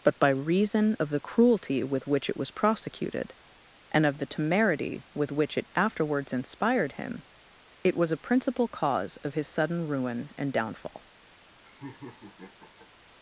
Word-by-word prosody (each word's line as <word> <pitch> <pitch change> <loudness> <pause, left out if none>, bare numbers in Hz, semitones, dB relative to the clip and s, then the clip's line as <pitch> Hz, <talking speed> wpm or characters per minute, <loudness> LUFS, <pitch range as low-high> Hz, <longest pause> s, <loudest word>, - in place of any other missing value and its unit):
But 150 - +4
by 145 - +7
reason 205 - +2
of 155 -2 0
the 145 -1 0
cruelty 215 - +3
with 135 -1 -3
which 140 -2 0
it - - -2
was 140 -1 -3
prosecuted, 215 +1 -1 0.6
and 155 0 +5
of 145 -1 +2
the 140 - -4
temerity 165 - +1
with 145 0 -2
which 150 +1 -1
it - - -1
afterwards 150 - 0
inspired 205 - 0
him, - - -9 0.6
it 185 -1 +3
was 170 -1 +2
a 160 - +1
principal 245 - +1
cause 150 -9 -1
of 145 -1 -6
his 155 -2 -2
sudden 165 +1 -1
ruin 130 -1 -4
and 140 -1 -3
downfall. 110 0 -4
155 Hz, 145 wpm, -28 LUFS, 140-205 Hz, 0.6 s, by